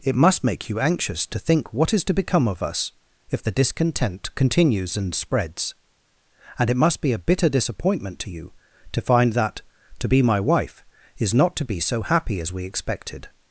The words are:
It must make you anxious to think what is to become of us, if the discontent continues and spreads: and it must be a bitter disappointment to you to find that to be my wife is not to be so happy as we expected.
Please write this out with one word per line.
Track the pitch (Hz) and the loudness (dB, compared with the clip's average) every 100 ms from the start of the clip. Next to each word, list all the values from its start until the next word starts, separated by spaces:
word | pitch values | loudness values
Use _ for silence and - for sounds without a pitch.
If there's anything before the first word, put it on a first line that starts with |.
It | 135 | -2
must | 120 165 185 | 4 4 4
make | 123 92 - | 0 -4 -6
you | 107 | -2
anxious | 139 175 - 85 - | -2 -2 -4 -2 -2
to | - | -2
think | - 160 - | 0 0 0
what | 113 160 | -2 0
is | 208 | 0
to | - | 0
become | 175 180 180 117 | -2 0 2 2
of | 92 | 0
us, | 82 - - _ _ _ - | -4 -2 -4 _ _ _ -8
if | 135 | -4
the | - | -2
discontent | 101 135 - 165 - 110 90 - | 0 0 2 -2 0 -4 -4 -10
continues | - 131 - 165 101 92 104 | 0 2 4 2 2 0 -2
and | 95 | 0
spreads: | - - 123 82 - - - _ _ _ _ _ _ - - | 0 0 -2 -2 -4 -6 -6 _ _ _ _ _ _ -20 -4
and | 117 | -2
it | 123 | 2
must | 160 - | 2 2
be | 143 | 0
a | 110 | -2
bitter | - 180 165 | 0 2 2
disappointment | 131 - - 180 202 98 90 | 2 0 0 -2 -2 -6 -8
to | - | -10
you | 85 78 - _ _ - | -10 -12 -18 _ _ -6
to | - | -6
find | - 120 120 | 2 2 4
that | 110 107 - - _ _ - | 0 -2 -6 -18 _ _ -8
to | 110 | 0
be | 131 | 2
my | 123 104 | 4 2
wife | 107 160 78 - - _ - - | 2 0 -2 -10 -20 _ -20 -4
is | 107 | 0
not | 117 175 | 2 2
to | - | 0
be | 135 90 | -6 0
so | - 120 | 0 0
happy | 104 165 - 98 | 0 -2 0 -4
as | 82 | -4
we | 92 | -6
expected. | 92 - - 104 - 69 - _ _ | -6 -6 -4 -8 -8 -14 -16 _ _